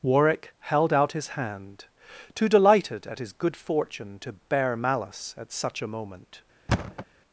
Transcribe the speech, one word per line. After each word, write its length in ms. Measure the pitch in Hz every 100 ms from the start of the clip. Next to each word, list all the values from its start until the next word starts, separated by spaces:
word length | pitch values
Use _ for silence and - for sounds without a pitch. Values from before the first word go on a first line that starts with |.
Warwick 500 | 131 135 151 160 - _
held 340 | - 147 160
out 180 | 147 143
his 160 | 160 -
hand, 560 | - 117 98 98 101 - _ - - -
too 140 | - 220
delighted 580 | 208 196 208 - 110 -
at 120 | 110
his 160 | 113
good 220 | - 170 -
fortune 640 | - 156 - - 104 98
to 120 | 135 98 _
bear 260 | 139 131
malice 600 | 117 127 135 98 - - -
at 160 | 117
such 300 | - 131 -
a 60 | 113
moment. 540 | 110 104 95 - - _ _ - - - - - _ _